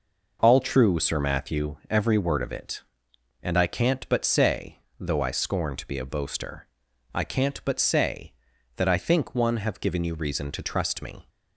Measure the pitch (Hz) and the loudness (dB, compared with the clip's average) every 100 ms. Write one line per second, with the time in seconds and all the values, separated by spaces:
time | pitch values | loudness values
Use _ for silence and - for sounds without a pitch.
0 | _ _ _ _ 113 131 - 135 110 85 | _ _ _ _ 6 6 4 4 6 4
1 | - 76 71 69 - 76 76 73 _ 110 | 0 0 2 0 -2 -2 -2 -6 _ 0
2 | 107 107 87 73 60 57 - - _ _ | 4 2 2 0 -2 -8 -10 -14 _ _
3 | _ _ _ _ 90 87 87 - 120 135 | _ _ _ _ -2 0 0 0 0 0
4 | - 120 - - 117 62 - - _ _ | -2 -2 0 2 2 0 -8 -18 _ _
5 | 85 78 64 - - 95 78 67 - 67 | -2 0 0 -4 -2 -2 -2 -4 -6 -6
6 | 65 73 71 - - 76 - _ _ _ | -4 -4 -4 -6 -8 -12 -18 _ _ _
7 | _ - - - 139 - - 131 - 156 | _ -6 -4 -2 -2 -2 -4 -2 0 0
8 | 82 50 50 _ _ _ _ - 90 87 | 0 -4 -14 _ _ _ _ -2 2 2
9 | - 170 - 123 117 117 104 - 98 87 | 4 2 2 0 0 0 -2 -2 -2 0
10 | 85 80 78 71 71 71 - 95 87 - | -2 -2 -4 -2 -4 -6 -4 -2 -2 -6
11 | 58 - - _ _ | -8 -12 -20 _ _